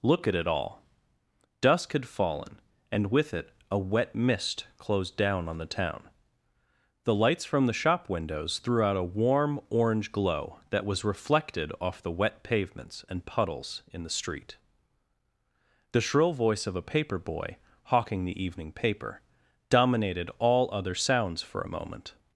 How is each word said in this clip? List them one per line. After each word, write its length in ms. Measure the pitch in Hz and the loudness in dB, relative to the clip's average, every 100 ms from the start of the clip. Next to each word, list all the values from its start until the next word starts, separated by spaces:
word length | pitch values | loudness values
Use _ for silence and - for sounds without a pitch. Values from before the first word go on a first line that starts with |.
Look 240 | 117 175 110 | 4 4 2
at 80 | |
it 120 | 90 82 | 0 0
all..." 360 | 78 52 - _ _ _ _ _ _ _ _ | 0 -2 -10 _ _ _ _ _ _ _ _
Dusk 320 | 131 170 - | 4 4 0
had 140 | 147 123 | -4 -4
fallen, 520 | - 90 76 - - _ _ _ | -2 -2 -2 -10 -16 _ _ _
and 200 | 107 101 | -2 2
with 240 | 131 147 | 2 0
it 160 | 85 - _ _ | -6 -8 _ _
a 80 | 101 | -2
wet 380 | 92 107 - | 2 0 0
mist 500 | - 123 107 - - - _ | 0 0 0 -2 -6 -12 _
closed 380 | - 101 92 | -2 0 0
down 320 | - 101 95 82 | 0 0 0 -2
on 120 | 80 | -6
the 80 | 80 | -6
town. 420 | - 87 - - _ _ _ _ _ _ _ _ _ | -2 -2 -4 -14 _ _ _ _ _ _ _ _ _
The 120 | - | 0
lights 300 | 104 113 - | 4 4 2
from 220 | - 143 127 | 0 2 2
the 120 | 107 | 2
shop 300 | 156 175 - | 2 0 -2
windows 500 | 87 80 76 78 - | -4 -2 -4 -4 -4
threw 240 | 123 120 | 0 2
out 140 | 104 98 | 4 2
a 140 | 90 | 0
warm 480 | 98 120 139 147 147 - | 2 2 4 2 -2 -2
orange 420 | 117 117 110 107 | 2 4 2 0
glow 480 | 104 95 76 71 - _ | 0 2 0 -4 -14 _
that 140 | 104 | -2
was 180 | 101 98 | 0 0
reflected 680 | 107 95 - 151 - 90 76 - | -2 -4 0 0 0 -6 -6 -4
off 220 | 90 - | -4 -4
the 100 | 90 | -6
wet 320 | 85 101 - | 0 -2 -2
pavements 640 | - 110 90 - - - - | -2 0 0 -8 -14 -16 -10
and 160 | 90 | -10
puddles 580 | - - 95 71 - - - | -4 -2 -2 -4 -10 -14 -12
in 120 | 90 | -12
the 60 | 80 | -6
street. 480 | - - 73 - - _ _ _ _ _ _ _ _ _ _ _ _ _ | -6 -6 -8 -12 -20 _ _ _ _ _ _ _ _ _ _ _ _ _
The 80 | 120 | 0
shrill 320 | - 143 170 | 2 2 2
voice 340 | 143 113 104 - | 4 2 2 -2
of 80 | |
a 140 | 90 - | -6 -2
paper 280 | 156 151 92 | -4 -2 -6
boy, 400 | - 80 82 - _ _ | -6 -6 -8 -10 _ _
hawking 400 | - 123 113 98 | 0 0 2 -4
the 180 | 90 - | -2 -2
evening 280 | 92 85 80 | -6 -6 -12
paper, 500 | - 117 101 57 - _ _ _ _ _ | -2 -2 -2 -8 -12 _ _ _ _ _
dominated 600 | 123 127 120 101 87 85 - | 6 6 4 0 -2 -6 0
all 320 | 120 123 127 | 4 4 2
other 240 | 101 95 | -2 -4
sounds 480 | 90 - 127 98 80 | -2 2 2 0 -4
for 180 | - - | -6 -8
a 80 | - | -6
moment. 440 | 82 - - - - _ | -6 -8 -12 -14 -20 _